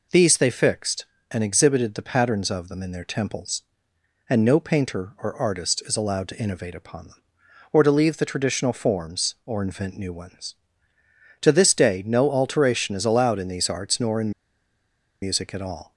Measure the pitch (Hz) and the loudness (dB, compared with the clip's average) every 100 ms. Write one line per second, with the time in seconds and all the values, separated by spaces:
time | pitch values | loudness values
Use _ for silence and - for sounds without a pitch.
0 | _ 180 170 - 131 - 135 95 - - | _ 6 6 6 2 4 2 2 -6 -8
1 | - _ _ 117 107 101 147 135 117 104 | -10 _ _ -4 0 4 4 4 -2 -4
2 | - 131 120 104 95 92 90 92 95 90 | -2 0 2 0 -2 -6 -8 -10 -8 -10
3 | 87 - 101 90 - - _ _ _ _ | -8 -6 -4 -6 -8 -10 _ _ _ _
4 | _ _ _ 123 110 156 - 156 131 101 | _ _ _ 4 6 4 2 0 0 -4
5 | 92 - 107 - 120 90 80 - - - | -8 -8 -8 -4 -4 -2 -4 -6 -4 -4
6 | 107 95 95 - 107 92 90 87 - 85 | -2 -2 -6 -6 -6 -6 -10 -12 -16 -18
7 | 87 - _ _ _ - - 156 147 143 | -18 -20 _ _ _ -20 2 4 6 4
8 | 160 147 - 143 131 - 131 - 131 95 | 2 0 -4 -2 -2 0 -2 0 0 -2
9 | 80 90 - - - 107 98 - 95 - | -4 -6 -6 -6 -6 -4 -4 -4 -8 -6
10 | 92 85 87 _ - _ _ _ _ _ | -10 -10 -14 _ -18 _ _ _ _ _
11 | _ _ _ _ - 147 196 - 127 92 | _ _ _ _ 4 4 2 4 2 2
12 | 101 117 139 135 135 156 135 117 - 98 | 0 2 2 0 0 2 2 0 -4 -2
13 | 110 117 123 101 92 90 - 87 101 - | 0 2 2 0 -4 -4 -4 -4 -4 -2
14 | 117 110 110 101 _ _ _ _ _ _ | -2 -2 -4 -6 _ _ _ _ _ _
15 | _ _ 98 92 95 95 95 80 - | _ _ -6 -6 -6 -8 -8 -10 -14